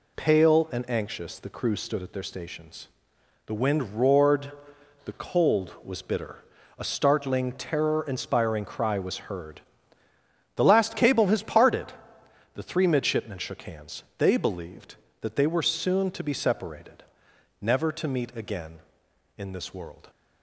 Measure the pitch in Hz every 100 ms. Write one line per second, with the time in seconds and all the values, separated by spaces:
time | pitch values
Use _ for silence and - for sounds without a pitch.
0 | _ - - 156 160 156 156 120 120 117
1 | 104 - 82 - 101 - 123 104 - 104
2 | 90 98 92 92 85 - 82 - - _
3 | _ _ _ _ - 107 131 151 110 107
4 | 131 139 143 143 135 - - - - _
5 | - - - 180 160 104 92 - - 90
6 | - 95 73 - _ _ _ - - -
7 | 143 147 139 131 127 127 - 151 156 156
8 | 156 131 - 123 113 110 101 - 110 104
9 | 90 - - 95 80 76 _ _ _ _
10 | _ _ _ _ _ - 139 220 214 -
11 | 262 226 190 202 - 214 247 110 76 -
12 | - - _ _ _ - - 180 185 151
13 | - 123 110 95 - 98 - 78 73 -
14 | _ _ 156 240 127 90 85 - - -
15 | _ _ 110 - 147 165 - - 180 185
16 | 190 - 147 139 131 117 87 76 - -
17 | - _ _ _ _ _ 104 131 160 151
18 | 151 131 120 117 98 98 80 82 _ _
19 | _ _ _ - 98 92 - 92 80 71
20 | - _ _ _